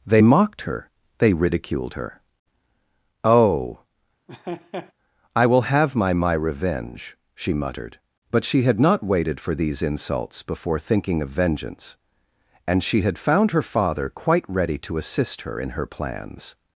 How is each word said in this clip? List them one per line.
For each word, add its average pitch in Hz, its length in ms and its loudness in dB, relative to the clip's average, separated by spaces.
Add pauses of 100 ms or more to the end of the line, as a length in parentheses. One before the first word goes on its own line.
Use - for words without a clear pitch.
They 107 160 8
mocked 151 420 6
her; 62 280 -8 (280)
they 110 160 4
ridiculed 80 600 -2
her! 58 280 -10 (1000)
"Oh! 98 560 4 (1600)
I 120 100 4
will 123 180 4
have 135 340 0
my 95 160 2
my 87 220 2
revenge!" 76 800 -4 (180)
she - 180 -4
muttered. 65 460 -6 (320)
But 117 140 0
she 135 180 0
had 117 160 2
not 156 240 2
waited 85 380 0
for 85 140 -4
these 76 280 -2
insults 71 600 -4
before 82 360 -4
thinking 95 420 0
of 69 100 -4
vengeance; 76 680 -4 (680)
and 90 180 0
she 110 160 0
had 90 180 -2
found 196 320 2
her 156 120 0
father 78 460 -2
quite - 380 -2
ready 85 320 -2
to 80 200 -6
assist - 440 -4
her 57 160 -8
in 65 120 -6
her 67 160 -6
plans. 53 680 -10 (220)